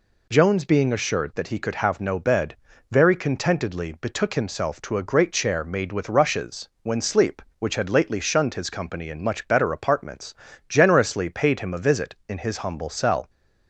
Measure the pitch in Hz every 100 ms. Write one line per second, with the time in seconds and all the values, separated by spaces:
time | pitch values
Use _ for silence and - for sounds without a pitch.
0 | _ _ _ 127 185 202 139 147 135 113
1 | - 95 76 - 87 107 - - 104 95
2 | 98 92 123 113 78 - _ _ _ 127
3 | 170 180 147 131 170 175 113 87 85 80
4 | 117 - 208 - 104 - 85 - - 104
5 | 98 139 - - 117 85 80 95 95 101
6 | 92 117 151 - 60 - - _ 113 113
7 | - 214 175 - - _ 110 - 92 123
8 | 160 104 - 156 139 - 87 - 87 85
9 | 80 78 104 - - 120 98 78 - 143
10 | - 65 - - - - _ 135 185 165
11 | 110 104 87 - 151 135 95 87 113 131
12 | - - - 98 117 104 98 82 78 -
13 | 123 76 - _ _ _